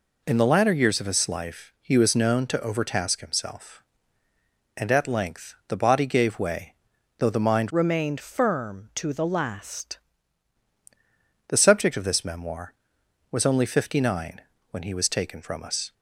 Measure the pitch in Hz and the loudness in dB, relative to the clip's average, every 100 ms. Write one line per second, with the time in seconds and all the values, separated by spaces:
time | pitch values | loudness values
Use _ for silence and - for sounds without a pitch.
0 | _ _ - 117 117 170 220 160 117 104 | _ _ -2 2 4 4 4 4 2 2
1 | 98 95 - 85 85 - - _ - 127 | -2 -2 -2 -4 -8 -12 -20 _ 2 4
2 | 113 120 113 120 127 - 113 110 110 101 | 4 4 2 2 0 -4 -2 -4 -2 -2
3 | 87 - 85 - - - - - _ _ | -2 -6 -4 -6 -6 -14 -18 -20 _ _
4 | _ _ _ _ _ _ _ - 107 135 | _ _ _ _ _ _ _ -8 2 2
5 | 143 117 90 78 - - _ 98 113 131 | 2 -2 -2 -8 -20 -20 _ 0 4 4
6 | 135 127 117 - 90 82 - _ _ _ | 4 2 2 0 -4 -4 -10 _ _ _
7 | _ _ 120 110 110 110 110 170 170 165 | _ _ 0 2 2 2 2 0 0 0
8 | 151 147 - - 240 151 110 98 107 - | -2 -6 -8 0 0 0 -6 -12 -12 -6
9 | 156 139 165 180 139 98 - - - - | -6 -2 -2 -2 -4 -6 -12 -14 -14 -18
10 | _ _ _ _ _ _ _ _ - _ | _ _ _ _ _ _ _ _ -20 _
11 | _ _ _ _ - - - 208 175 - | _ _ _ _ -4 4 6 6 2 -2
12 | 95 87 87 85 85 82 90 _ _ _ | -2 -2 -4 -10 -10 -10 -12 _ _ _
13 | _ _ _ 123 139 131 120 147 - 147 | _ _ _ 0 2 2 2 0 0 0
14 | 123 90 82 - _ _ _ 92 90 90 | 0 -2 -6 -14 _ _ _ -10 -6 -2
15 | 90 - 87 82 - 82 82 - - _ | -2 -2 -4 -10 -10 -10 -6 -8 -8 _